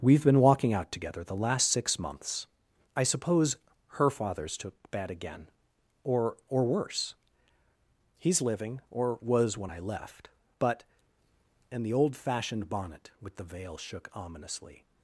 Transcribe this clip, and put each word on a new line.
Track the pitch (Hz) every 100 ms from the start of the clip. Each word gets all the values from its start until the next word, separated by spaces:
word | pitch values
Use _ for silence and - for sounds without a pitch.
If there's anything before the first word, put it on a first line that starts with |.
"We've | 123 143
been | 143 135
walking | 131 135 120
out | 104 87
together | 87 82 85
the | 87
last | 98 110 127 -
six | 123 113 -
months. | 82 - - - - _ _ _ _
I | -
suppose | 131 135 165 175 151 - _ _ _
her | - 143
father's | - 104 90 78 -
took | 98 _ -
bad | 104 92
again, | 85 80 73 80 _ _ _ _ _
or | 139 123 113 - _
or | 131
worse?" | 120 185 - - - - _ _ _ _ _ _ _ _ _ _
"He's | 160 185
living | 123 107 110 131 _
or | 120 123 117
was | 117 120 117 104
when | 95
I | 85
left; | 92 101 - - - _ _ _
but" | 123 117 - _ _ _ _ _ _ _ _
and | 123
the | 110
old | 127 151
fashioned | 131 - 120 - 110 92
bonnet | 104 92 76 - _
with | 98 -
the |
veil | 85 90 92 78
shook | - 92 -
ominously. | 107 87 80 76 - 73 71 _ _